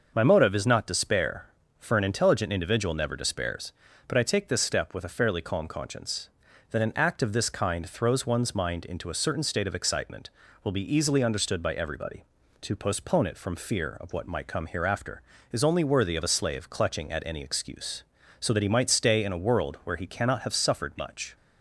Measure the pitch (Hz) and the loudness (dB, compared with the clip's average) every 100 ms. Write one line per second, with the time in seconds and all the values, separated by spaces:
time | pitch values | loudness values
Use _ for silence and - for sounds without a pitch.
0 | _ 113 123 196 113 101 107 117 - 90 | _ 4 8 8 8 4 4 4 2 -4
1 | - 101 73 - - _ _ _ - 110 | 2 2 2 -4 -18 _ _ _ 0 2
2 | 98 95 185 143 95 98 85 113 98 80 | 2 4 4 4 2 0 2 0 0 -2
3 | 76 67 - - 60 - - _ - - | -2 -2 -4 -4 -6 -6 -12 _ -20 -20
4 | - 123 113 208 - 120 - 98 80 92 | 0 0 2 0 0 0 2 0 0 -6
5 | 87 - 117 85 - 90 78 - - - | -8 0 0 0 -4 -4 -4 -8 -10 -10
6 | - - - _ _ - _ 113 110 - | -8 -8 -10 _ _ -20 _ 0 0 2
7 | 165 - 117 113 - - 95 87 90 - | 0 0 0 0 -2 0 0 0 -6 0
8 | 117 131 - 120 120 104 87 87 - 87 | 2 2 2 0 0 0 -2 -2 -6 -8
9 | 87 80 - 143 147 110 95 90 - 73 | -6 -4 -2 -2 -2 0 -2 -2 -2 -2
10 | - - - _ - - 107 95 90 147 | -4 -12 -16 _ -20 -8 -4 -4 0 2
11 | 151 139 117 104 - 92 82 - 80 69 | 4 4 2 0 0 0 -2 -2 -4 -6
12 | - - _ _ _ _ - 104 104 98 | -8 -10 _ _ _ _ -8 -2 -2 -2
13 | - 180 95 - 98 85 - 104 76 55 | 0 2 2 -2 -6 -6 -4 -2 -4 -8
14 | - 85 71 82 71 90 80 87 87 101 | -8 -8 -4 -6 -4 -6 -4 -2 0 -2
15 | - - _ - _ 117 151 175 147 139 | -6 -14 _ -20 _ 0 2 2 4 4
16 | 95 80 80 - 87 67 - - 104 - | 4 0 0 0 -2 -4 -10 -2 0 0
17 | 76 80 76 80 67 - - - - - | -4 -4 -4 -8 -6 -6 -6 -10 -10 -12
18 | _ _ - - - 107 101 117 123 - | _ _ -20 -6 0 2 4 2 2 4
19 | 120 110 101 87 95 117 71 76 - 87 | 4 4 2 -2 2 2 0 -6 -6 -6
20 | 95 - 120 131 - - - 143 73 - | -6 -2 0 0 -2 0 0 0 -4 -6
21 | - - - - _ _ | -10 -8 -12 -12 _ _